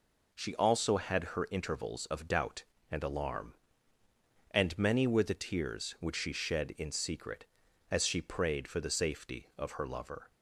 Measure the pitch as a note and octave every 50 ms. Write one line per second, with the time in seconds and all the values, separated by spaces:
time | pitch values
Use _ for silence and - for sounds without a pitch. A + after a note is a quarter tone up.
0 | _ _ _ _ _ _ _ - - G2+ - - G2 A2 A#2 - - - G#2 F#2
1 | - - F#2+ F#2 E2+ - - F#2 E2 - G2 F#2+ - - D#2+ - A#1+ A1+ A1+ A#1
2 | - - - D2+ E2 D#2+ F2+ E2+ C2+ A1+ - - - _ _ _ _ _ D#2+ D2+
3 | D2 C#2 C#2 C#2+ D2 C2+ B1 G#1 A1 A#1+ - _ _ _ _ _ _ _ _ _
4 | _ _ _ _ _ _ _ _ _ _ - G#2 G2 E2+ - - G2+ G#2 A2+ B2+
5 | C3 B2 A2+ A2 G#2 - F#2 - - - G2 F2+ D2+ B1 A1 G#1+ - - - -
6 | - E2 - - - D#2+ C#2+ - - - E2+ D#2 D2 C#2+ - - D#2+ D2+ - -
7 | - - D#2+ - - - A1 - - _ _ _ _ _ _ _ _ _ F#2+ -
8 | - - - F2+ D#2+ - - - F2+ E2 D2+ C#2 C#2 - - F2 D2 D2 - -
9 | F2 D#2+ C#2+ - - - B1+ A#1 - - _ - C#2 C#2 - - D2 C2+ B1+ B1
10 | B1 - C#2+ - - - _ _